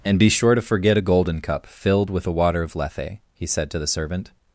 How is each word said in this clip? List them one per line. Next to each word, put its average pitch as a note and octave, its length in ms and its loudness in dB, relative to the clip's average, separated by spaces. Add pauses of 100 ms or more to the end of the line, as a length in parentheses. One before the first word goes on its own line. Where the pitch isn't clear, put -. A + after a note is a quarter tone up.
"And G2 140 2
be G#2+ 120 6
sure A#2 260 4
to G#2 60 0
forget G#2 360 2
a G#2+ 40 2
golden F2+ 420 0
cup - 260 -6
filled G2 420 0
with F#2 160 -4
the F2+ 100 -4
water E2+ 300 0
of D#2+ 120 -8
Lethe," D2 440 -8 (160)
he - 100 -8
said D#2 260 -4
to E2+ 80 -4
the D2+ 80 -4
servant. E2+ 440 -4 (240)